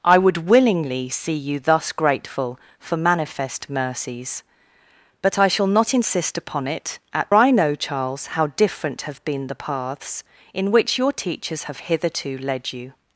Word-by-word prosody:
I 180 Hz, +1 st, +9 dB
would 180 Hz, -2 st, +3 dB
willingly 165 Hz, -, +4 dB
see 160 Hz, +5 st, -3 dB
you 145 Hz, -1 st, -4 dB
thus 160 Hz, +4 st, +2 dB
grateful 135 Hz, -4 st, -1 dB, 0.2 s
for 170 Hz, -, -4 dB
manifest 155 Hz, -7 st, -1 dB
mercies, 130 Hz, -1 st, -5 dB, 0.8 s
but 195 Hz, +1 st, +2 dB
I 195 Hz, 0 st, +7 dB
shall 195 Hz, +1 st, +2 dB
not 220 Hz, +5 st, +3 dB
insist 190 Hz, -9 st, +1 dB
upon 145 Hz, -5 st, -5 dB
it 155 Hz, +4 st, -5 dB, 0.2 s
at -, -, -2 dB
I 235 Hz, +5 st, +8 dB
know, 165 Hz, -, +4 dB
Charles, 135 Hz, -2 st, -4 dB
how 160 Hz, -1 st, 0 dB
different 155 Hz, -2 st, -1 dB
have 150 Hz, -2 st, -10 dB
been 140 Hz, -4 st, -4 dB
the 135 Hz, -, -7 dB
paths 135 Hz, -1 st, -6 dB, 0.3 s
in 190 Hz, +1 st, -1 dB
which 235 Hz, +2 st, +4 dB
your 270 Hz, +2 st, +2 dB
teachers 165 Hz, -, -5 dB
have 145 Hz, -3 st, -9 dB
hitherto 165 Hz, -5 st, -2 dB
led 130 Hz, -1 st, -4 dB
you." 125 Hz, +1 st, -11 dB
155 Hz, 160 wpm, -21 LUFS, 135-185 Hz, 0.8 s, I